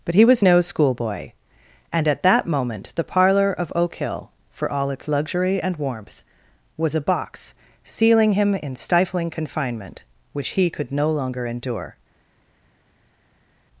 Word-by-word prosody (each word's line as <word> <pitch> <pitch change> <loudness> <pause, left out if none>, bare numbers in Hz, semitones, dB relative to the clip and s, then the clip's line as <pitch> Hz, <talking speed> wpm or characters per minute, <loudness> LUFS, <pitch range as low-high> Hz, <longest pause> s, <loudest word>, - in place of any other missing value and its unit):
But 170 - -4
he 220 +3 +9
was 245 -3 +5
no 180 -3 +6
schoolboy, 130 -10 0 0.6
and 160 -2 0
at 150 - 0
that 185 0 +4
moment 125 - -3
the 165 - -1
parlor 195 +3 +3
of 175 -4 -5
Oak 170 0 -1
Hill, - - -6 0.2
for - - -5
all 140 -1 -2
its 140 +2 -8
luxury 180 +6 0
and 185 -2 -3
warmth, 130 -8 -7 0.5
was 160 -1 -1
a 160 - +1
box - - +1 0.3
sealing 225 -1 +4
him 205 0 +2
in 145 -8 -6
stifling 175 +3 0
confinement 130 - -6 0.3
which 145 -1 -4
he 185 -2 +1
could 150 -3 -7
no 145 +2 0
longer 130 -5 -3
endure. 120 - -7
155 Hz, 150 wpm, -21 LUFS, 135-185 Hz, 0.6 s, he